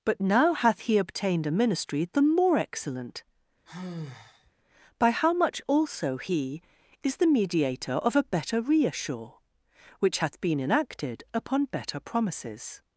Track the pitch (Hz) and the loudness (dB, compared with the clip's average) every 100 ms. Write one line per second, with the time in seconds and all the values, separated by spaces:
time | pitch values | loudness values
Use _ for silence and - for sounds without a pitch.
0 | - 156 190 214 330 320 240 214 - 214 | -2 0 2 4 4 4 0 0 0 0
1 | 185 - 196 175 151 170 240 - - 143 | 0 -4 -2 0 0 0 0 0 -4 -4
2 | 175 285 294 330 370 277 - - 156 127 | -2 2 4 4 4 2 0 -8 -8 -8
3 | 123 - _ _ _ _ _ 170 185 170 | -8 -14 _ _ _ _ _ -14 -10 -10
4 | 147 127 - _ _ _ _ _ _ _ | -10 -14 -20 _ _ _ _ _ _ _
5 | 226 226 320 349 349 - - 294 311 - | 2 4 2 2 0 -2 0 2 2 -2
6 | 147 131 - 170 131 151 _ _ _ _ | -2 -2 -2 -2 -2 -8 _ _ _ _
7 | 269 - 330 269 185 170 135 127 - 131 | -6 2 4 4 2 2 0 -2 -4 0
8 | - 190 - 170 - 226 233 311 220 - | 2 0 0 -4 -2 -4 2 2 2 -2
9 | - 120 113 - _ _ _ _ - - | -8 -8 -10 -18 _ _ _ _ -20 0
10 | 190 - 160 - 175 147 131 254 247 - | 0 2 -4 -2 -2 0 2 0 0 -6
11 | 131 117 - 226 - 277 285 135 - 143 | -8 -8 -6 -8 -2 -2 -2 -4 -6 -10
12 | - 233 214 - 120 110 - - _ | -4 -2 -2 -4 -10 -12 -14 -18 _